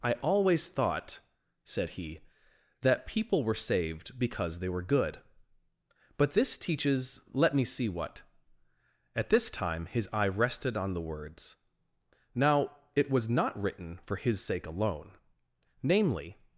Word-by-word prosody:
"I 120 0 +3
always 185 +2 +3
thought," - - -1 0.4
said - - -3
he, 80 -3 -9 0.6
"that 130 -1 +3
people 220 - 0
were 110 -1 -1
saved 80 +7 -2
because 85 -9 -2
they 90 0 -3
were 90 +7 -1
good. 135 - +1 1.0
But 145 0 +3
this 225 +7 +4
teaches, 140 -5 +1
let 135 +1 +4
me 135 -2 +4
see 120 0 0
what," 85 -3 -7 0.9
at - - -2
this - - +6
time 80 0 -3
his 115 -5 -1
eye 105 -2 +2
rested 120 +3 0
on 95 -2 -2
the 85 - -4
words, 80 0 -8 0.8
"Now 145 +2 +3 0.2
it 145 -1 +2
was 120 -4 +2
not 115 -3 +1
written 90 -3 -5
for 100 - -3
his 105 -1 +1
sake 90 - +1
alone 100 +5 -4 0.7
(namely. 180 - +2
115 Hz, 140 wpm, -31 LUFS, 90-140 Hz, 1.0 s, this